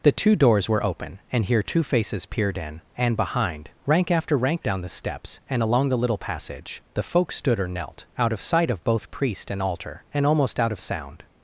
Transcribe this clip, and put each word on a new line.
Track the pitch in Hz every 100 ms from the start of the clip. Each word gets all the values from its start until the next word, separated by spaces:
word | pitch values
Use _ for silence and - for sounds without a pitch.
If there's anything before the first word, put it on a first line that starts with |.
The | 151
two | - 214
doors | 190 135 107 98
were | 107
open, | 101 82 - - _
and | 120
here | 98 117
two | - 165
faces | 151 123 - 98
peered | - - 101 90
in; | 78 78 _ -
and | 123
behind, | 113 104 131 101 78 76 _
rank | - 165 180
after | 170 -
rank | 139 127 165
down | - 95
the | 87
steps | - - 73 - - -
and | 127
along | 110 120 139
the | 123
little | 120 104
passage, | - 82 - 65 - - _
the | -
folk | - 175 175
stood | - 139 104
or | 90
knelt, | 90 85 - - -
out | 117
of | 113
sight | - 165 160
of | 120
both | - 113 -
priest | - 135 95 -
and | 98
altar, | 95 87 85 - _
and | 147 143
almost | 156 135 -
out | 117
of | 104
sound. | - 85 71 80 - _